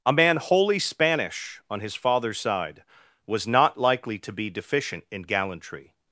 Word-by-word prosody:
A 125 - +4
man 165 +2 +6
wholly 195 +4 +3
Spanish 160 -2 0
on 105 - -6
his 105 0 -8
father's 125 -4 0
side - - -4 0.4
was 105 -1 -3
not 120 +3 +4
likely 125 -4 +1
to - - -12
be 110 -1 -6
deficient 145 +9 -4
in 95 -3 -9
gallantry. 95 -2 -5
125 Hz, 155 wpm, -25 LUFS, 105-155 Hz, 0.4 s, man